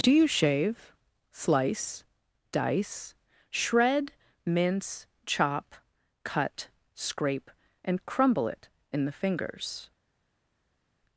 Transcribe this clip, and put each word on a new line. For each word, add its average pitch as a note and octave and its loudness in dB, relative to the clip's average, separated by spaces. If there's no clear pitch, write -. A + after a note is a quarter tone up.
Do - 4
you D#4 8
shave, D#3+ 0
slice, - -2
dice, C#3 -4
shred, C4 2
mince, F3+ -2
chop, - -2
cut, - -4
scrape - -6
and F3+ -2
crumble G#3+ 2
it - -8
in C#3+ 0
the C#3+ -6
fingers? - -6